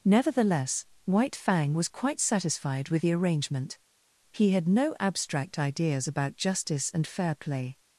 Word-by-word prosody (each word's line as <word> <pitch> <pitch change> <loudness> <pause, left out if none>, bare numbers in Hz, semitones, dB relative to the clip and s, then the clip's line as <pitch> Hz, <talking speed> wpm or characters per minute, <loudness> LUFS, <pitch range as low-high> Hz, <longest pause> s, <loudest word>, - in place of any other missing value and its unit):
Nevertheless, 205 - +3 0.2
White 210 +8 +2
Fang 155 -8 +1
was 170 +1 +1
quite 280 +4 -3
satisfied 150 - 0
with 165 0 0
the 175 - +2
arrangement. 155 -5 -1 0.5
He 210 -3 +3
had 190 -3 +1
no 255 +12 +3
abstract 170 -6 -2
ideas 140 -1 -1
about 140 -2 -3
justice 180 -7 0
and 160 -3 0
fair 170 +1 -3
play. 135 -3 -6
170 Hz, 145 wpm, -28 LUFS, 145-195 Hz, 0.5 s, Nevertheless